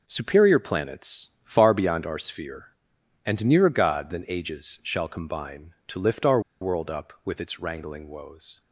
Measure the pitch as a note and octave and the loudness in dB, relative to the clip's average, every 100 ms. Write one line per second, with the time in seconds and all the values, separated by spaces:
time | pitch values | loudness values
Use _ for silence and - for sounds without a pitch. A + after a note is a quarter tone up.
0 | - - A#2 G3+ G#3 D#3+ - E2+ C#2 C#2+ | -6 -6 4 6 8 6 2 -4 -4 -8
1 | - - - _ _ - A2 G2+ F#2 E2 | -6 -6 -8 _ _ 6 6 6 2 0
2 | E2 D#2 - - C#2 C2 - _ _ _ | -4 -8 -8 -10 -12 -12 -18 _ _ _
3 | _ _ - G#2 A2 E3 F#3+ B2 E2+ D2 | _ _ -4 0 4 6 4 4 2 0
4 | D2 F2 - F2+ D#2+ D2+ - - - F#2 | -6 -8 -6 -6 -6 -10 -10 -12 -6 -4
5 | E2 - E2 D#2+ C#2+ C#2+ D#2+ _ - F#2 | -4 -6 -6 -8 -8 -14 -18 _ -12 -2
6 | G2+ - C#3+ B2+ - _ F#2+ F2 D#2 D2+ | 0 2 2 2 0 _ -4 -2 -4 -8
7 | - - - E2+ E2+ - F2 E2 D#2 D2+ | -10 -12 -8 -6 -8 -8 -8 -8 -10 -12
8 | D2+ D2 C#2+ D2 - - _ | -12 -14 -16 -16 -18 -18 _